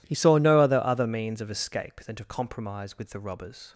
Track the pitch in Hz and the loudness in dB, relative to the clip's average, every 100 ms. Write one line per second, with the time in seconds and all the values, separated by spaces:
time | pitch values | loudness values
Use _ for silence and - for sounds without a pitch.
0 | - 156 170 156 151 151 143 131 127 123 | -6 2 4 6 6 6 6 4 2 0
1 | 117 113 110 110 107 107 - 101 - - | -2 -2 -6 -6 -8 -8 -6 -6 -8 -16
2 | - 110 104 - 120 - 107 101 101 - | -14 -14 -10 -8 -8 -8 -10 -10 -12 -14
3 | 104 101 101 87 90 123 - | -14 -10 -10 -10 -12 -16 -20